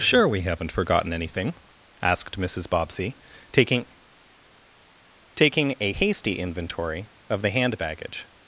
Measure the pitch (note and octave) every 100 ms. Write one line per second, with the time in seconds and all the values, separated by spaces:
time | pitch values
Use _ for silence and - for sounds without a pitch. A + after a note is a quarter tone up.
0 | - B3+ F#3+ G2+ F2+ E2+ E2+ - F2+ E2+
1 | E2+ E2+ E2 - G#2+ - - - - -
2 | F2+ F2+ - - F2+ - F2 E2+ D#2+ -
3 | F#2+ - - - - - A#2+ B2 A#2+ -
4 | - - _ - - - _ _ - -
5 | - - - - D3+ D#3 C#3+ B2+ G2+ G2
6 | G3+ G3+ - F#2 F2+ E2+ E2+ - E2+ D#2+
7 | G#2+ - - G2+ G2+ A#2+ B2+ A2+ E2 D#2
8 | - - - -